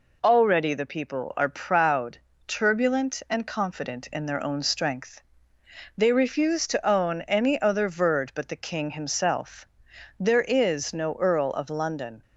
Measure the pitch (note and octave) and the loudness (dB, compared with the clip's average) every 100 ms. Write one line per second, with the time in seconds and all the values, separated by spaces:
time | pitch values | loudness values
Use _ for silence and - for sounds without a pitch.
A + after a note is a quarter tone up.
0 | _ _ G#3+ A#3+ A3+ F3 D#3 C#3+ C#3+ D#3+ | _ _ 4 6 6 4 2 -2 -6 -6
1 | C#3+ C3+ - - C#3+ - - F3 D#3+ C#3 | -6 -6 -4 -2 -2 -2 0 4 4 2
2 | A#2+ - _ _ - - G#3+ G#3+ B3+ C4 | -2 -12 _ _ -12 0 0 2 2 0
3 | C4+ - - A3+ A3 A3 F#3+ - C#3 B2 | -2 -6 -6 -6 -4 -4 -4 -4 -8 -8
4 | - D#3 D3+ C#3+ C#3+ C#3+ C#3+ - D#3 B2+ | -10 -8 -4 -4 -2 -4 -4 -2 -2 -4
5 | - - _ _ _ _ _ - - - | -12 -20 _ _ _ _ _ -20 -18 2
6 | A3 B3 B3+ - D#4 E4 - - G#3 G3 | 4 4 2 2 0 0 -2 0 2 2
7 | F3 E3 - G#3 B3 C#4+ G#3+ G3+ G#3 E3 | 2 -4 -2 0 2 2 2 0 -2 2
8 | F3 D3+ C3 - D3 D3+ - E3 D3+ D3 | 2 2 -2 -8 -8 -10 -8 -6 -6 -6
9 | D3 - F3+ B2+ - - - _ - - | -6 -2 0 -2 -6 -18 -20 _ -20 -20
10 | - _ F#3+ A#3+ - C4 G#3+ D3+ - E3 | -20 _ 2 2 2 2 2 0 -4 -4
11 | D#3+ - F3+ E3 C#3 - C#3+ D#3 D#3+ D#3 | -4 0 2 2 0 -4 -6 -4 -4 -4
12 | A#2+ A2 _ | -8 -12 _